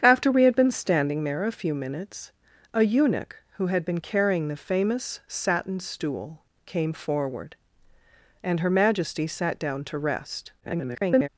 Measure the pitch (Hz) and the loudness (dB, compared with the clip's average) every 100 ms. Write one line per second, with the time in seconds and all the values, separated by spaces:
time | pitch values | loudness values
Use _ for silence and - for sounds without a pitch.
0 | 247 254 277 262 254 247 262 - - 165 | 8 6 4 6 6 6 2 2 2 2
1 | 143 147 151 147 208 220 175 143 131 143 | 2 0 -2 -2 -4 -2 -4 -2 -4 -8
2 | 202 - - _ _ _ _ 226 220 240 | -10 -14 -18 _ _ _ _ 0 2 4
3 | 294 131 - - _ - 185 185 165 175 | 4 2 -4 -16 _ -4 -2 0 -2 -4
4 | - 202 202 180 151 147 - 190 202 247 | -2 0 2 2 -2 -6 -2 0 0 -2
5 | - - _ - - 175 - 190 - - | -6 -12 _ -6 -2 -2 -2 -8 -8 -6
6 | 151 110 120 160 _ _ - 180 160 156 | -4 -4 -8 -14 _ _ -8 -4 -2 -4
7 | - 147 139 123 110 - _ _ _ - | -4 -2 -2 -6 -12 -18 _ _ _ -20
8 | _ _ _ _ 185 170 180 185 208 190 | _ _ _ _ -4 0 2 4 4 2
9 | 165 - 160 - 170 - 151 135 143 147 | -4 -4 -6 -2 -4 -2 -4 -6 -6 -4
10 | 147 135 - - - _ - 170 131 120 | -2 -4 -6 -14 -14 _ -6 -6 -6 -4
11 | 190 262 143 | 2 2 2